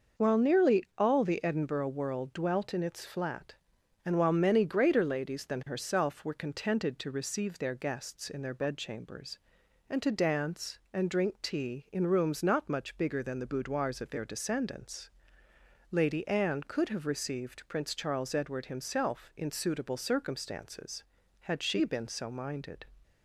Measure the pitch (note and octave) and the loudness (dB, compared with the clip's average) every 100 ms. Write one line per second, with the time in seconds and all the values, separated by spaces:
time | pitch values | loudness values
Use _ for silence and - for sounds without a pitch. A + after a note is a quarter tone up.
0 | _ _ A3 A3 B3+ F#4 F4 G3 - - | _ _ 4 6 6 8 8 6 2 2
1 | G#3 C#4 F3+ E3+ E3+ D3+ C#3+ D3 C#3 C#3 | 4 6 4 2 2 0 0 0 0 -2
2 | C#3 C3 C3 - F3 F#3 G3+ F#3 E3+ - | -2 -2 -4 -2 2 2 0 -2 -2 -4
3 | - - E3+ - - - _ _ _ _ | -8 -4 -2 -4 -12 -20 _ _ _ _
4 | F3 F3 E3 E3+ F3+ A3 G3 G3 D4 B3+ | 0 4 6 6 6 6 4 4 6 6
5 | D#3+ C3 C3+ C#3 - C3 C3 B2+ - F#3+ | 2 0 -4 -6 -4 -6 -4 -6 0 2
6 | D3+ - D#3 D3+ D3+ - G#3+ A3 E3 B2+ | 2 0 -8 -6 -6 -4 0 0 0 -4
7 | C#3+ C3+ - - G3+ F3 C3+ B2+ D3 A#2+ | -6 -6 -4 -4 -4 -2 -4 -2 -4 -4
8 | - - - C#3+ C3+ B2+ C#3+ C#3+ - A2+ | -8 -12 -10 -6 -6 -2 -2 -2 -8 -10
9 | A#2+ - - - _ _ _ _ _ C4+ | -10 -14 -12 -14 _ _ _ _ _ -2
10 | C#4+ G#3 E3+ D3+ D3 F3 - - _ F#3+ | -2 2 2 2 -2 -6 -10 -14 _ -2
11 | F#3 F3+ F#3+ - - D#3+ B2+ B2+ _ F#3 | 0 2 0 -2 -6 -4 -4 -8 _ -2
12 | F3 F#3 D#3+ D3 F3+ G#3+ - C#3+ - - | 2 4 4 2 2 2 0 -4 -4 -4
13 | D#3+ C#3 B2+ B2+ B2 C3+ B2+ C#3+ C3+ B2 | -2 -2 -4 -6 -4 -4 -2 -2 -2 -4
14 | A2+ C#3 G#2+ A2 - B3 B3+ - - - | -6 -6 -6 -6 -2 -2 -2 -6 -12 -14
15 | - _ _ - _ _ - _ _ F3 | -16 _ _ -20 _ _ -20 _ _ 2
16 | D#3 D3+ - G#3 F#3+ C#3 - - E4+ G#3 | 2 2 0 2 2 0 -4 -2 -2 -2
17 | D3 C#3+ - C3 B2 - - D#3 D3+ - | -2 -4 -4 -4 -6 -12 -6 -6 -4 -4
18 | D#3+ C3+ C3 D3 C#3+ C3+ - B2+ - C4 | -2 -2 0 -2 -2 -6 -6 -8 -4 -2
19 | A#3 A#2+ - - D3 - F3+ D3+ C3 B2+ | -2 -4 -10 -6 -6 -2 -2 -2 -4 -4
20 | - C4 - C3 - - - - - - | 0 -2 -2 -8 -8 -10 -10 -14 -12 -14
21 | _ _ _ _ - E3+ - G3 D#4 A#2+ | _ _ _ _ -6 -4 0 2 2 0
22 | A2+ - A#2 B2+ C3+ C#3+ - E2 - - | -4 -6 -8 -6 -6 -6 -8 -14 -16 -20
23 | _ _ | _ _